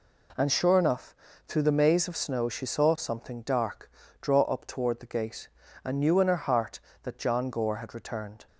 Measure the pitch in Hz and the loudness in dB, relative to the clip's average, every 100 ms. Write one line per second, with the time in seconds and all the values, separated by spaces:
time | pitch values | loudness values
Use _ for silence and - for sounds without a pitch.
0 | _ _ _ - 143 - 175 185 165 127 | _ _ _ -2 0 2 4 4 4 0
1 | - _ - - - 156 147 147 151 175 | -6 _ -20 -20 -4 0 2 4 4 4
2 | 175 170 - 127 120 - 131 - 151 165 | 0 -6 -4 -2 -2 -4 -6 2 2 2
3 | - 117 - 120 117 127 113 - - _ | -4 -8 -8 -10 -2 0 0 -6 -20 _
4 | - _ - 139 - 127 - - 123 117 | -20 _ 2 4 4 -2 -6 -2 -2 -2
5 | 117 117 113 - - _ - - 131 139 | -4 -4 -4 -8 -18 _ -20 -12 -6 0
6 | 147 180 185 175 - 123 110 - _ - | 2 4 2 0 2 0 0 -12 _ -12
7 | - - 127 120 127 117 110 107 113 120 | -10 -4 -2 0 -2 -2 -2 -2 -8 -12
8 | - 113 107 107 - | -8 -8 -8 -14 -20